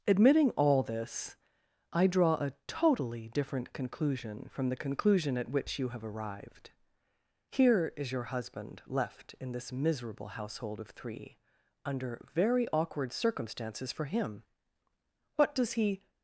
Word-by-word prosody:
Admitting 260 Hz, +9 st, +8 dB
all 145 Hz, -2 st, +5 dB
this, 115 Hz, -2 st, -5 dB, 0.6 s
I 180 Hz, +3 st, +6 dB
draw 180 Hz, -3 st, +5 dB
a 145 Hz, -3 st, -3 dB
totally 120 Hz, -, +1 dB
different 130 Hz, +1 st, -3 dB
conclusion 130 Hz, -5 st, -4 dB
from 130 Hz, -2 st, -1 dB
the 130 Hz, -, -1 dB
conclusion 145 Hz, +1 st, +2 dB
at 125 Hz, 0 st, -3 dB
which 140 Hz, -1 st, -1 dB
you 130 Hz, -3 st, -1 dB
have 120 Hz, -2 st, -9 dB
arrived. 105 Hz, -2 st, -9 dB, 0.8 s
Here 235 Hz, -11 st, +5 dB
is 145 Hz, -4 st, -4 dB
your 130 Hz, -2 st, -2 dB
husband 125 Hz, 0 st, -7 dB
left -, -, -4 dB
in 130 Hz, -1 st, -7 dB
this 125 Hz, +1 st, -7 dB
miserable 125 Hz, -7 st, -2 dB
household 105 Hz, +1 st, -7 dB
of 105 Hz, -3 st, -10 dB
three, -, -, -11 dB, 0.5 s
under 130 Hz, -4 st, -5 dB
very 235 Hz, +7 st, +3 dB
awkward 155 Hz, -5 st, 0 dB
circumstances 120 Hz, -, -2 dB
for 155 Hz, -, -4 dB
him. 225 Hz, +10 st, -3 dB, 0.9 s
What 295 Hz, -1 st, +5 dB
does 245 Hz, -3 st, +1 dB
he 205 Hz, -4 st, +1 dB
135 Hz, 135 wpm, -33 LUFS, 120-185 Hz, 0.9 s, Admitting